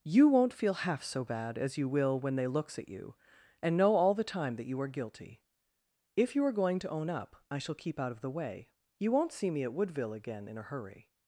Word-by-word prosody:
"You 245 - +9
won't 255 -3 +6
feel 205 -3 +1
half 175 -5 -2
so 130 - -3
bad 115 -1 -5
as 135 +3 -3
you 140 -2 0
will 135 -1 +2
when 135 0 -2
they 130 -1 0
looks 155 +4 -3
at - - -12
you, - - -12 0.5
and 165 +1 +2
know 200 +3 +7
all 190 +1 +7
the 225 +2 0
time 155 - -3
that 115 0 -8
you 130 +2 -4
are 140 - -2
guilty. 130 -5 -10 0.7
If 240 +6 +3
you 285 - +4
are 280 - +3
going 185 -5 +1
to 185 0 -7
own 155 +1 -3
up, 170 - -7
I 140 - -3
shall 155 +3 -5
keep 160 -2 -7
out 130 -2 -2
of 115 -2 -13
the 135 - -5
way. 160 +4 -7 0.3
You 215 +3 +1
won't 305 +6 +3
see 195 -9 -2
me 145 -4 -2
at 125 - -4
Woodville 155 - -2
again 105 -1 -10
in 110 +1 -12
a 110 - -9
hurry." 105 -7 -11
150 Hz, 250 wpm, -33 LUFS, 130-190 Hz, 0.7 s, You